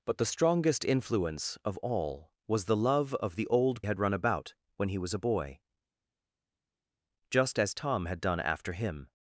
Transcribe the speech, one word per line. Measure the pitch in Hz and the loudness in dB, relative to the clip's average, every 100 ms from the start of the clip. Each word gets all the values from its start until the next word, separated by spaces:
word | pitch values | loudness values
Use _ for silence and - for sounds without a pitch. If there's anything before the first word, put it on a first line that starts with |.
But | - 113 | -4 0
the | |
strongest | 113 - 160 175 160 143 | 0 4 4 4 2 2
influence | - 131 117 113 82 78 - - | 2 0 2 0 0 -2 -8 -6
of | 107 95 | -6 -4
all | 120 110 76 69 78 _ - | -2 -2 -2 -6 -14 _ -2
was | 110 | -2
the | 90 | 2
love | 107 120 143 139 | 2 4 2 2
of | 135 98 | -2 -2
the | 85 110 | -2 2
old | 123 131 120 | 4 2 0
had | 101 98 | -2 0
run | 101 | 0
about | 98 117 85 - - _ - | 2 0 -2 -6 -20 _ -4
when | 101 | -2
he | 98 | -2
was | 90 | -4
a | 101 | -2
boy, | 120 104 69 69 _ _ _ _ _ _ _ _ _ _ _ _ _ _ _ _ _ | 0 -2 -4 -12 _ _ _ _ _ _ _ _ _ _ _ _ _ _ _ _ _
just | 127 131 - | 0 2 0
as | 101 | -2
Tom | - 147 117 | -2 -2 -2
had | 85 90 | -2 -2
done | 95 85 | 0 0
after | 76 80 - | -2 -4 -6
him. | 87 110 76 65 _ | -4 -4 -6 -12 _